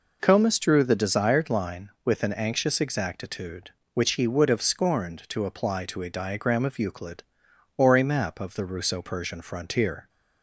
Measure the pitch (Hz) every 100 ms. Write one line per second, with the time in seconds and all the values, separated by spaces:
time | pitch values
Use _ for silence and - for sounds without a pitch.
0 | _ _ - 202 220 - - 151 127 107
1 | 101 107 104 143 156 110 90 87 101 _
2 | - 110 104 98 110 117 156 - - -
3 | 92 - - - 90 87 - _ _ -
4 | 117 - 117 135 143 117 - - 180 143
5 | 87 85 - 110 98 - 107 95 90 98
6 | 90 92 95 101 123 117 135 - 101 -
7 | 87 85 _ _ _ _ _ - 131 127
8 | 135 143 92 - 95 - 92 92 - 92
9 | - 92 85 87 - 90 87 123 101 76
10 | _ _ _ _